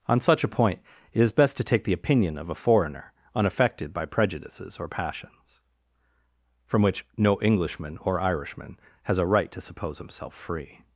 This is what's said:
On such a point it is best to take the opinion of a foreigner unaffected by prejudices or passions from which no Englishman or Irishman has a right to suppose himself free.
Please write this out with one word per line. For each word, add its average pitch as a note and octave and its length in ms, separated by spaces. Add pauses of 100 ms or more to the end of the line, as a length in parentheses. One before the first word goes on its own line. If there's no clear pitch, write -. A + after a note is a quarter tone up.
On A#2+ 120
such D#3+ 240
a C3+ 40
point G#2+ 340 (320)
it A2+ 80
is A2+ 100
best C#3+ 260
to A#2 60
take A2 200
the F#2+ 100
opinion F2+ 440
of D#2+ 120
a E2 60
foreigner D#2+ 580 (220)
unaffected G#2 580
by E2 120
prejudices - 760
or E2+ 80
passions - 760 (1080)
from G#2+ 100
which G2+ 240 (120)
no G#2 240
Englishman E2 580
or F#2 220
Irishman F2 580 (240)
has F#2+ 140
a F2+ 80
right F#2+ 260
to - 80
suppose E2+ 380
himself - 360
free. - 460 (160)